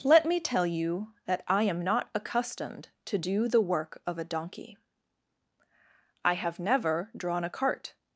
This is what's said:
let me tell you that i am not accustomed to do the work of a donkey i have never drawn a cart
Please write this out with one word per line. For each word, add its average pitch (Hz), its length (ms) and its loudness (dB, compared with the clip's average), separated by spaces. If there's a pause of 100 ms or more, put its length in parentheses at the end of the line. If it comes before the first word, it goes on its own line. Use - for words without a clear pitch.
let 311 220 8
me 339 140 2
tell 240 260 0
you 170 480 -2 (120)
that - 220 -2
i 196 140 2
am 175 220 0
not 202 320 0
accustomed - 760 -4 (160)
to 196 140 -2
do 196 320 0
the 233 100 4
work 175 480 -2
of 170 100 -4
a 165 60 -6
donkey 165 540 -8 (1500)
i 180 120 2
have 170 220 -4
never 185 600 -2
drawn 175 260 -4
a 175 60 -4
cart - 460 -4 (200)